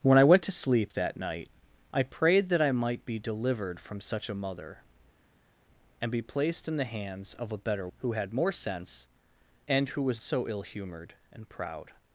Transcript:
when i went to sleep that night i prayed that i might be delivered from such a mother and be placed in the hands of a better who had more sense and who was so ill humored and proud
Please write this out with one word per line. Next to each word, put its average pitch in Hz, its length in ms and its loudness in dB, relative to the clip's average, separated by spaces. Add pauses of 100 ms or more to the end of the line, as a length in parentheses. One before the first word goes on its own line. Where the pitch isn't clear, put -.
when 135 140 10
i 135 60 10
went 175 200 10
to - 80 -2
sleep 120 440 2
that 90 240 -2
night 85 300 -6 (440)
i 143 80 2
prayed 180 480 2
that 170 120 2
i 147 100 4
might 120 340 -2
be 113 140 -4
delivered 107 600 -2
from 101 220 -10
such - 280 -4
a 107 60 -4
mother 95 420 -8 (1200)
and 117 100 -4
be 117 120 -2
placed 156 440 -4
in 160 100 -2
the 127 140 -2
hands 98 460 -8
of 110 140 -6
a 107 80 -6
better 101 280 -2 (100)
who 120 160 -2
had 104 180 -4
more 160 220 0
sense - 540 -6 (600)
and 135 220 2
who 143 120 -4
was 123 200 0
so 131 260 -2
ill 104 140 -4
humored 90 520 -10 (200)
and 110 160 -16
proud 82 360 -8 (280)